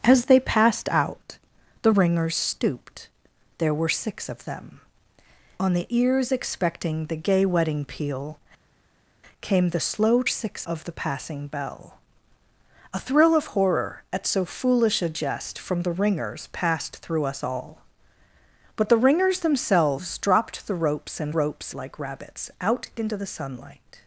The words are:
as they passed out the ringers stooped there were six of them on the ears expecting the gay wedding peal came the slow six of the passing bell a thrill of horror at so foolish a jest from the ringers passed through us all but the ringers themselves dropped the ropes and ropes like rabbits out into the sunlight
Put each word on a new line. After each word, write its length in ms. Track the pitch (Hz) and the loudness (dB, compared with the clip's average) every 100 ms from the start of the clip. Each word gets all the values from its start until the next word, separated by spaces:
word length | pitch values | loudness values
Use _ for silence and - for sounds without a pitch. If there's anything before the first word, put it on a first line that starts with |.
as 220 | - 254 | 6 4
they 140 | - 262 | 8 6
passed 500 | 254 220 226 - - | 6 4 4 2 0
out 480 | 165 143 - - - _ _ _ _ | 0 0 -6 -16 -20 _ _ _ _
the 80 | 226 | 2
ringers 480 | 202 175 170 165 - | 4 4 2 0 -2
stooped 720 | - - 214 123 - - - _ _ _ _ - | -6 -2 -2 -2 -10 -20 -20 _ _ _ _ -2
there 180 | 156 | 0
were 140 | 151 165 | 0 -2
six 400 | - - - - | -2 -6 -8 -10
of 160 | 117 | -10
them 340 | - 127 - 147 _ _ _ _ _ _ _ - | -10 -10 -12 -20 _ _ _ _ _ _ _ -4
on 140 | 190 | 0
the 140 | 175 - | 0 0
ears 420 | 240 247 262 247 | 0 2 2 0
expecting 760 | 254 - - 175 - 165 156 156 | -2 -4 -2 -2 -2 -4 -4 -4
the 100 | 156 | -4
gay 300 | 180 190 190 | 0 2 4
wedding 380 | 175 160 147 | 2 2 -2
peal 540 | 143 - 147 135 147 151 _ _ _ _ _ _ _ _ - _ | -6 -6 -6 -4 -8 -14 _ _ _ _ _ _ _ _ -20 _
came 280 | - 190 180 | 0 2 2
the 120 | 165 | 0
slow 420 | - - 214 240 247 | -4 0 2 2 0
six 400 | - 208 - | -4 -6 -8
of 220 | - 165 - | -8 -8 -8
the 60 | |
passing 540 | - 160 139 - 143 143 | -6 -6 -6 -6 -8 -6
bell 520 | 147 139 - - - _ _ _ _ _ _ _ _ - | -6 -6 -10 -18 -20 _ _ _ _ _ _ _ _ -8
a 60 | 196 | -8
thrill 360 | - 285 330 320 | 2 6 6 4
of 120 | - | 0
horror 560 | 190 190 147 104 - _ | 0 2 2 -2 -10 _
at 120 | 190 - | -4 -2
so 200 | 196 180 | -2 -2
foolish 560 | - 254 247 226 - | -2 2 4 2 2
a 80 | 170 | -2
jest 480 | 156 143 117 - - | -2 -4 -4 -8 -12
from 240 | - 175 | -4 -2
the 100 | 175 | 0
ringers 560 | 170 208 175 110 - - | 0 0 0 -4 -8 -14
passed 440 | - 175 160 - - | -2 -2 -2 -6 -14
through 260 | - 160 | -4 -2
us 200 | 143 131 | -2 -4
all 380 | 131 127 147 165 _ _ _ _ _ _ _ _ _ - | -6 -6 -8 -18 _ _ _ _ _ _ _ _ _ -2
but 120 | 208 | 4
the 80 | 226 | 6
ringers 440 | 262 320 381 359 | 6 4 2 2
themselves 760 | 320 285 - 185 151 139 180 - | 0 0 2 4 4 0 -6 -4
dropped 520 | 202 196 226 - - | 2 2 2 -12 -6
the 80 | 180 | 0
ropes 440 | 160 147 - - | 0 0 -6 -8
and 160 | 151 | -4
ropes 440 | 156 147 - - | 0 -2 -4 -12
like 280 | 139 135 - | -10 -12 -10
rabbits 500 | 139 139 - - - _ | -10 -10 -14 -14 -16 _
out 280 | 185 247 - - | -2 -2 -4 -6
into 200 | 220 208 | -6 -4
the 100 | 196 | -8
sunlight 760 | - 139 123 143 139 _ - | -8 -8 -8 -14 -20 _ -20